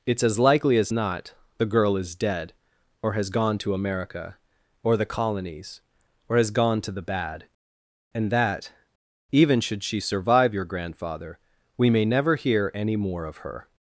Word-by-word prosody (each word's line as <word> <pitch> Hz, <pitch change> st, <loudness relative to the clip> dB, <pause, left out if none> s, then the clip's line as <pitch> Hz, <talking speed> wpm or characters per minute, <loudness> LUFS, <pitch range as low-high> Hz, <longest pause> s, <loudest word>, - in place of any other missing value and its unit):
It's 120 Hz, -1 st, 0 dB
as 115 Hz, -1 st, +2 dB
likely 135 Hz, 0 st, +5 dB
as 110 Hz, 0 st, +2 dB
not 110 Hz, -7 st, -3 dB, 0.2 s
the 115 Hz, -, +1 dB
girl 105 Hz, -2 st, +3 dB
is 90 Hz, -2 st, -6 dB
dead, 90 Hz, -4 st, -3 dB, 0.5 s
or 110 Hz, -1 st, -1 dB
has 105 Hz, -2 st, -2 dB
gone 110 Hz, 0 st, 0 dB
to 100 Hz, 0 st, -3 dB
America, 95 Hz, -1 st, -5 dB, 0.5 s
or 115 Hz, 0 st, +3 dB
the 110 Hz, -, 0 dB
Colonies, 95 Hz, -9 st, -5 dB, 0.5 s
or 115 Hz, -, +1 dB
has 115 Hz, -3 st, +4 dB
gone 115 Hz, -1 st, +2 dB
to 105 Hz, -, -6 dB
the 100 Hz, -1 st, -8 dB
bad, -, -, -6 dB, 0.7 s
and 110 Hz, -3 st, -2 dB
that 120 Hz, -6 st, 0 dB, 0.6 s
even 140 Hz, -4 st, +6 dB
should 105 Hz, -2 st, -4 dB
she 105 Hz, 0 st, -2 dB
survive 115 Hz, +6 st, +3 dB
your 95 Hz, -2 st, -3 dB
grandfather 85 Hz, -2 st, -8 dB, 0.4 s
we 125 Hz, 0 st, +5 dB
may 110 Hz, -2 st, +4 dB
never 140 Hz, +8 st, +3 dB
hear 115 Hz, -9 st, 0 dB
any 105 Hz, +1 st, -2 dB
more 90 Hz, -5 st, -4 dB
of 75 Hz, -, -11 dB
her." -, -, -12 dB
110 Hz, 170 wpm, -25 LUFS, 95-115 Hz, 0.7 s, even